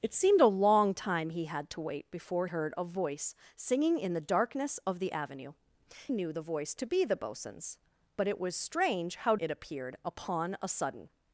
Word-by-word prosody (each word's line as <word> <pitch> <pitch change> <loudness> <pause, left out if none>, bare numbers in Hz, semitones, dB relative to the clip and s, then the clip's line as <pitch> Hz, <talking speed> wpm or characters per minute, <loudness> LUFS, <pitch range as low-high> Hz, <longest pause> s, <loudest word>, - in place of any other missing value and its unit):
It 225 0 -3
seemed 390 +1 +7
a - - +12
long 205 0 +6
time 170 -4 -1
he 165 0 -4
had 150 -2 -6
to 165 - -7
wait 145 -2 -6
before 180 +1 -3
heard 160 -4 -3
a 180 - -1
voice 175 -5 -3 0.2
singing 310 +6 +2
in 185 -3 -2
the 165 - -1
darkness 260 - 0
of 190 -2 -2
the 190 -1 -3
avenue. 140 -2 -6 0.6
Knew 185 -11 -1
the 165 +1 -5
voice 155 -2 -4
to 260 - -5
be 370 +4 +3
the - - +1
boatswain's; - - -8 0.4
but 200 -1 +1
it 205 - -1
was 180 -2 -3
strange 185 - 0
how 225 -3 +3
it 165 -4 -2
appeared 135 -4 -8
upon 175 +1 -3
a 190 - -4
sudden. - - -3
180 Hz, 195 wpm, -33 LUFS, 160-210 Hz, 0.6 s, a